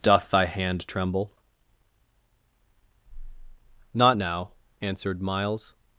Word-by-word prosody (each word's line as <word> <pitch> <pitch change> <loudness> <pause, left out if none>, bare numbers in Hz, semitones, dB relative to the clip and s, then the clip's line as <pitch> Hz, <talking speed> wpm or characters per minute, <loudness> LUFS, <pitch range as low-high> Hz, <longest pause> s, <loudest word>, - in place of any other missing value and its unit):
Doth 100 -1 +6
thy 95 -1 +5
hand 90 0 -3
tremble?" 95 +1 -2 2.6
"Not 125 +1 +7
now," 90 -3 -3 0.3
answered 95 -2 -4
Myles. 100 +3 -3
95 Hz, 80 wpm, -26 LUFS, 90-100 Hz, 2.6 s, Not